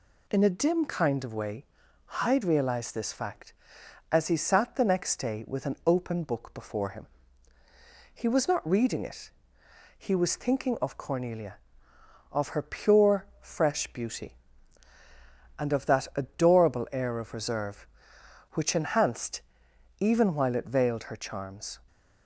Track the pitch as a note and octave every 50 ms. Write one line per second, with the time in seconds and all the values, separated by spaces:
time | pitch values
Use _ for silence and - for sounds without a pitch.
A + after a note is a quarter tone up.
0 | _ _ _ _ _ _ - G3 G3+ G#3 F#3 G3 - D4+ E4+ E4 D#4 - - -
1 | F3 D3 C#3 C3+ B2+ A#2+ A2 A2 G#2+ G#2 G#2 B2 - _ _ _ _ _ _ _
2 | _ - - - - A#3 C4 C#4 G#3 F3 D#3+ D3 C3+ B2+ B2 A#2+ A2+ - - A2+
3 | G#2+ - - - A#2+ G#2 - - - - - _ _ - - - - - - -
4 | _ _ - E3 D#3+ - E3+ D#3 - - G3 F#3+ A#3+ - - - A#3+ G#3 F#3 F#3
5 | - - - - - A#2+ G#2+ G#2+ - - C3 C3+ - C#3+ - - - E3 F3 F3+
6 | F3 - F3 F3 D#3+ - A#2+ A2+ - - - - - - - G#2+ G2+ G2 F#2+ F#2+
7 | - - _ _ _ _ _ _ _ - _ _ - _ - - - - - -
8 | - - _ - - A#3 A#3 C4+ - - F#4 - - D#3 F3+ G#3 B3 B3+ F3 A#2
9 | F2 A#1 - - - - _ _ _ _ _ _ _ - - - - - _ -
10 | - - F#3+ F3+ F3 E3+ - - - - C4 C4 - B3+ A#3+ - B2+ C3+ - -
11 | - - C#3 B2+ B2+ A#2+ A2+ A2 G#2+ F#2+ F#2 - _ _ - - _ _ _ -
12 | - - - - _ _ - C#3+ C#3+ - - D3+ - - - - - G#3 G#3 G#3+
13 | G#3 G3+ G3+ F#3+ - - - - - - - - E3 D3 D3 - - - - B2
14 | A#2 A2+ - - - - - - _ - - - - _ - - - - - -
15 | - - - - - - - - - - - - D3 C#3+ C#3+ C3+ - - C#3 C3
16 | - - - - C3+ - _ - E3+ E3+ F3+ F3+ E3+ D3+ B2 B2 A#2 - - C3
17 | B2+ B2 A#2 A#2 A2 - - A2+ G#2 - A#2 A2 G#2 G2+ G2+ - - - - -
18 | - - - - - - - - - _ - E3 D3+ - - E3+ D#3 - - A3+
19 | G#3 C3+ A#2 - - - - - - _ _ _ _ _ _ _ - _ _ _
20 | G3 G#3+ A#3 A3 A#3 G3 D#3 D3 C3+ B2+ B2 A#2+ - - A#2+ C3+ B2+ B2 A#2 A2
21 | - - A#2 - - - - G2 G2 F#2+ G2 G#2 - - - - - _ _ _
22 | _ _ _ _ _